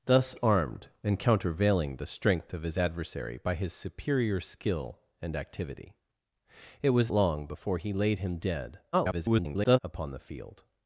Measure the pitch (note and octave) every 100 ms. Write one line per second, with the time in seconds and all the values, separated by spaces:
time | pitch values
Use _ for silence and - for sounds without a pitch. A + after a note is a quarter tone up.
0 | - C3 B2+ - A#2 G2+ C#2 G#1+ - _
1 | G#2+ G2+ - G#2+ F#2 D#2+ G#2 F#2+ D2 C2
2 | D2 - A2 F2 - E2+ E2 E2+ F2 E2
3 | D#2+ C#2 A1+ B1 F#2 E2+ F#2 - - -
4 | - C#3 A2+ F#2+ - - A2 E2+ B1 -
5 | _ _ E2 D#2 - - D#2 B1+ - _
6 | _ _ _ _ _ - - - C#3+ B2
7 | A#2 G#2 F#2+ D2+ D2 D#2 G#2 F2+ G2 G2
8 | G#2+ G#2 F#2+ E2+ G2 D#2 B1 D#2+ _ F3+
9 | G#2+ F2 G2 A2+ F2 D2 G#2+ B2+ F2 -
10 | D2+ C2 - C#2 G1+ - _ _